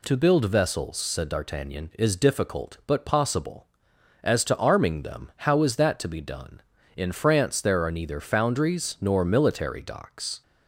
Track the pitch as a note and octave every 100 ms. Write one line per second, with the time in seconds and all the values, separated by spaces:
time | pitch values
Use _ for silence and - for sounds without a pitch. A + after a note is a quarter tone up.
0 | - C3 E3 F3+ G#2+ G#2 F2+ - - -
1 | - - D#2 D2 D2 C#2+ C#2 C#2+ D#2+ -
2 | A2 F#2+ C#3 - F#2+ - - - - C#3+
3 | - D3+ C#3 - - - _ _ _ _
4 | _ _ - A#2 - - B2 G3+ G#2 D#2
5 | C#2 B1 C2 _ - D3 D3+ A#2+ D3+ -
6 | F2 E2 D2+ C#2 C2 - _ _ _ -
7 | F2+ - D3+ D3+ A#2 - G#2 F#2 E2 E2
8 | D#2+ D2 - G#2+ A#2 B2 D#3 F3 - -
9 | G2 G2 F2 A2+ D3 - C#2 A#1+ C#2+ -
10 | - - - - _ _